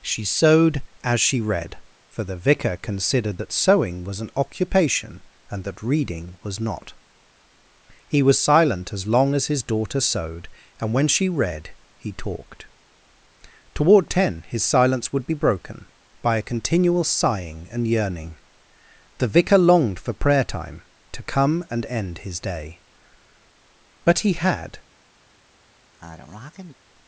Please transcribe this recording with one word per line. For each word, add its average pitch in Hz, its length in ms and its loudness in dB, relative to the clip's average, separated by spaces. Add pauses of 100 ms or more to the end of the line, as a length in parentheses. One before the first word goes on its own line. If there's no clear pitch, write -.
She - 240 -6
sewed 156 560 4 (220)
as 120 180 2
she - 180 0
read. 92 380 -2 (320)
For 110 160 -6
the 92 120 -6
Vicar 95 400 2
considered 104 640 -2
that - 160 -8
sewing 101 500 2
was 98 180 -6
an 107 160 -8
occupation - 880 0 (280)
and 98 140 -6
that 95 180 -8
reading 90 600 -4
was 98 180 -6
not. 107 340 -6 (1120)
He 143 160 2
was 131 180 4
silent 147 520 2
as 95 140 -6
long 131 280 2
as 139 120 -2
his 139 160 -2
daughter 110 380 -2
sewed 82 480 -4 (320)
and 110 120 -2
when 143 160 2
she 190 200 0
read 92 420 -4 (260)
he 104 160 -8
talked. - 560 -10 (1040)
Toward 180 340 6
ten 113 380 0
his 113 180 -4
silence 127 480 2
would 135 140 -4
be 160 80 -2
broken - 540 -2 (340)
by 113 160 2
a - 100 -6
continual 175 560 2
sighing 87 680 -2
and 120 160 -2
yearning. 92 500 -2 (840)
The 123 80 0
Vicar 180 320 4
longed 170 400 4
for - 160 -6
prayer 143 300 2
time 78 420 -8 (260)
to - 100 -10
come 151 460 0
and 120 160 -4
end 98 340 -6
his 92 220 -10
day. 80 400 -8 (1200)
But 170 160 4
he 196 120 2
had 117 460 -2 (2250)